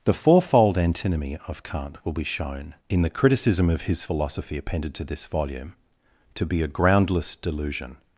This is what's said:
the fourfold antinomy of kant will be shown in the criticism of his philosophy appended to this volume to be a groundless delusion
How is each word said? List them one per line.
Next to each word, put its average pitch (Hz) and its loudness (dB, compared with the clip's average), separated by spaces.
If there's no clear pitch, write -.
the 104 2
fourfold 123 4
antinomy 82 -2
of - -10
kant 71 -10
will 82 -6
be 78 -6
shown 71 -8
in 87 2
the 82 2
criticism 113 4
of 82 0
his 85 -2
philosophy 76 -4
appended 78 -6
to - -8
this 73 -6
volume 71 -6
to 90 -4
be 82 0
a 73 -2
groundless 90 2
delusion 73 -8